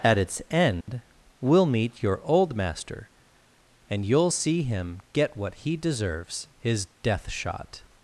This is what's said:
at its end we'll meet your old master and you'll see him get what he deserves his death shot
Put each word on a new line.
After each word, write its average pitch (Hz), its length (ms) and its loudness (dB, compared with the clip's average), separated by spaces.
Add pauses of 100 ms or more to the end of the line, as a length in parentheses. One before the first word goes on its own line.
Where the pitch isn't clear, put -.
at - 140 6
its - 320 -2
end 120 520 0 (400)
we'll 165 240 6
meet 117 360 0
your 98 220 0
old 160 320 2
master - 540 -6 (800)
and 101 160 -2
you'll 160 260 4
see 165 320 0
him 98 400 -4 (120)
get 147 240 0
what 101 180 -6
he 156 200 -4
deserves 110 720 -4 (120)
his 113 280 -2 (140)
death - 300 -2
shot - 540 -10 (180)